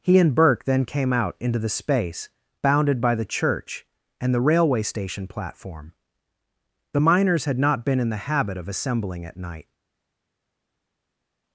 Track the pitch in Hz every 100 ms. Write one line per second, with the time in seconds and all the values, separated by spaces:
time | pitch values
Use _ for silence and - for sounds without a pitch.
0 | - 185 170 127 160 120 - 131 131 143
1 | 131 123 95 - 120 117 107 - - 135
2 | 87 82 - _ _ _ 139 147 147 127
3 | 123 117 113 - 156 90 - - _ _
4 | _ _ 127 123 131 165 165 120 104 -
5 | 98 - 95 - 90 - 98 78 78 _
6 | _ _ _ _ _ _ _ _ _ 143
7 | 156 180 196 170 151 123 143 131 127 131
8 | 117 107 - 147 104 90 87 101 139 120
9 | 98 87 85 92 90 82 - _ _ _
10 | _ _ _ _ _ _ _ _ _ _
11 | _ _ _ _ _